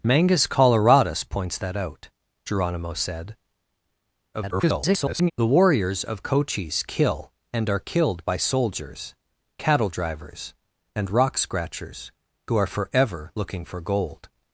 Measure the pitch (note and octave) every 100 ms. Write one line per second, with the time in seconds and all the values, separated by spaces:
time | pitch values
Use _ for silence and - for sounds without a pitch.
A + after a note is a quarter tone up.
0 | A2+ C#3 F3+ F3+ - - C3 A2+ G#2+ C3+
1 | G2 D#2 - - F#2 - F#2+ G2 F2 D2+
2 | - _ _ _ - G2+ F2 F2 E2+ E2
3 | - E2 F#2+ G#2+ _ _ _ _ _ _
4 | _ _ _ A2 G2+ F#2+ E3 - - G3
5 | C#3 - F3 - A2+ D3 F#3+ C3 F#2 F#2+
6 | - G#2+ - C#3 D3 - D#2+ - - -
7 | C#3 D#2 - _ _ A#2 G#2+ G2+ - -
8 | C#3+ F2 - F2+ - C3 A#2 - C#2 -
9 | - _ _ _ _ - D3+ D3 G#2 F2
10 | E2+ D#2 D#2 - - _ _ _ _ G#2+
11 | G2 A2 C3 - - F#2 E2+ - E2 -
12 | - _ _ _ - A2+ F#2+ - G2 B2+
13 | B2+ E2+ D2+ - G2+ F#2 D#2+ F2+ E2+ G2+
14 | E2+ - - _ _